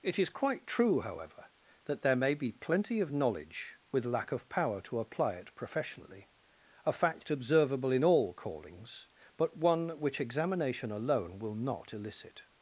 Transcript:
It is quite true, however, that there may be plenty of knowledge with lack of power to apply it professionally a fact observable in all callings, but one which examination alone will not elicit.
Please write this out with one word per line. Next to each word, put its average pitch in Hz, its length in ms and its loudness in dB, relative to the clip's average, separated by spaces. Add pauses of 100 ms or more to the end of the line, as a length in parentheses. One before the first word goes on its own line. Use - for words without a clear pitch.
It 175 160 -2
is 190 120 2
quite - 360 -2
true, 208 360 4
however, 82 460 -10 (380)
that 147 160 -4
there 135 140 4
may 131 180 2
be 143 180 -2
plenty 202 480 0
of 165 120 0
knowledge 107 680 -2 (120)
with 123 140 2
lack 120 260 -2
of - 180 -6
power 117 320 0
to 117 180 -4
apply 110 360 -2
it - 200 -14
professionally - 760 -8 (560)
a 151 80 2
fact - 380 0
observable 135 640 2
in 131 120 4
all 143 280 6
callings, 87 760 -12 (280)
but 160 200 0
one 165 440 2
which 147 200 0
examination 143 680 -2
alone 104 480 0
will 107 160 -6
not 113 400 -4
elicit. - 520 -12 (180)